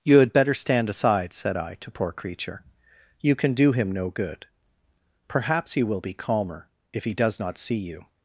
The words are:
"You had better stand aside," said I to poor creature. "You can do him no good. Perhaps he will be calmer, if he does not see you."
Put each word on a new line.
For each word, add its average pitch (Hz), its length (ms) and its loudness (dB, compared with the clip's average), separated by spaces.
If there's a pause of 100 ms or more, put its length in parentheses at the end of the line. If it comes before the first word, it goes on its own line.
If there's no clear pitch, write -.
"You 143 160 8
had 127 140 6
better 139 200 4
stand 120 360 0
aside," 101 440 2
said 92 240 -2
I 85 200 -6
to - 140 -16
poor 87 220 -4
creature. - 520 -10 (560)
"You 143 160 2
can 135 180 0
do 139 180 6
him 110 200 -2
no 95 180 -4
good. 90 360 -8 (800)
Perhaps 156 460 -4
he 139 80 2
will 104 180 -2
be 92 140 -8
calmer, 95 540 -4 (240)
if - 140 -6
he 110 100 -4
does 110 260 0
not 90 200 -6
see - 180 -2
you." 87 300 -10 (200)